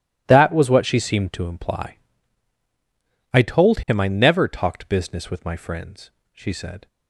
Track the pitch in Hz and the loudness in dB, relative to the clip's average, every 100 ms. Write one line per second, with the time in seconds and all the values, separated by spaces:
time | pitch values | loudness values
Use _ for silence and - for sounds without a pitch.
0 | _ _ - 131 156 160 127 127 - 123 | _ _ 4 6 6 2 2 2 2 -4
1 | - 107 92 - 87 87 - - - _ | -2 -4 -4 -6 -10 -8 -8 -8 -10 _
2 | _ _ _ _ _ _ _ _ _ _ | _ _ _ _ _ _ _ _ _ _
3 | _ _ _ 127 117 - 196 226 - 104 | _ _ _ 2 2 4 4 2 -2 0
4 | 98 98 131 175 135 - 90 - - 95 | 0 2 2 2 -2 -2 -4 -4 -4 -4
5 | 87 90 - 90 85 85 - 82 87 95 | -2 -10 -10 -10 -8 -10 -10 -12 -12 -20
6 | - _ _ _ - 92 87 90 _ _ | -20 _ _ _ -8 -8 -10 -14 _ _